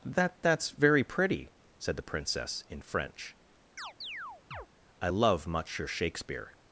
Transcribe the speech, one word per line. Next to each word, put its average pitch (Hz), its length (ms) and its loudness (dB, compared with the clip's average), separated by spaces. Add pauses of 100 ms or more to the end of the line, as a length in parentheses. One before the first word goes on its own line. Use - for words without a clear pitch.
"That 180 360 0
that's 160 300 2
very 147 320 6
pretty," - 480 0 (260)
said - 180 -2
the 71 60 -6
Princess - 680 -4
in 71 120 -10
French. - 540 -6 (1700)
"I 90 60 0
love 92 400 4
much 82 320 -2
your 76 100 -4
Shakespeare." 69 640 -4 (200)